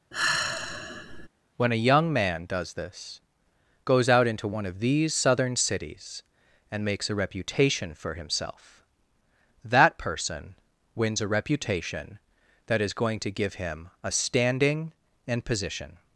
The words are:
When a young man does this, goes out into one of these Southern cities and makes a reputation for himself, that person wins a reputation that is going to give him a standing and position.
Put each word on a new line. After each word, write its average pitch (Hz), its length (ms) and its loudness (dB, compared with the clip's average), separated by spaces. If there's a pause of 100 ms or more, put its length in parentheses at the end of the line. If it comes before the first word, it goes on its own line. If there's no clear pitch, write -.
(1600)
When 120 140 2
a 113 160 2
young 156 240 6
man 92 360 0
does 90 260 -4
this, - 480 -10 (640)
goes 127 240 4
out 123 180 8
into 110 220 -2
one 104 160 -4
of 95 160 -6
these 147 340 2
Southern 127 420 2
cities - 680 -4 (480)
and 107 120 -4
makes 101 280 -2
a 107 40 -2
reputation 95 800 0
for 80 200 -8
himself, - 680 -8 (800)
that 131 360 6
person 85 560 -6 (420)
wins 110 240 0
a 107 80 -2
reputation 104 920 -2 (500)
that 110 120 2
is 101 140 0
going 110 260 0
to 107 100 -4
give 98 260 -2
him 82 340 -6 (120)
a 98 100 -4
standing 139 800 0 (360)
and 120 160 -2
position. 87 580 -4 (140)